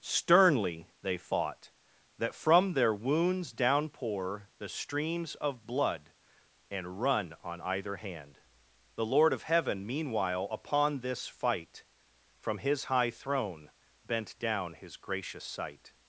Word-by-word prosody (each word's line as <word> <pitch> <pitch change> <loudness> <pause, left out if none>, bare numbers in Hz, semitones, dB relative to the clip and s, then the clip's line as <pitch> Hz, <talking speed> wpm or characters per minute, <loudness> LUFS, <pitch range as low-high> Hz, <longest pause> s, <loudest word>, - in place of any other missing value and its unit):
Sternly 135 - +5 0.2
they 95 -1 0
fought, 90 - -3 0.5
that 115 - -2
from 175 +4 +6
their 120 -6 +4
wounds 165 - +1
downpour 115 -8 0
The - - -7
streams 160 +3 -3
of 130 -6 -4
blood 110 - -1 0.6
and 95 -1 -6
run 110 -10 +1
on 85 0 -7
either 100 +2 -3
hand: 85 -8 -10 0.6
The 115 - -1
Lord 150 +7 +6
of - - -2
heaven 160 -12 +1
meanwhile 105 -8 -1
upon 145 +5 +1
this 125 0 -4
fight, - - -3 0.5
From - - -3
his 140 +1 0
high 125 -2 +3
throne 115 - -4 0.3
bent 115 -2 -3
down 100 -7 -1
his - - -14
gracious - - -6
sight. - - -8
115 Hz, 125 wpm, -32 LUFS, 95-145 Hz, 0.6 s, from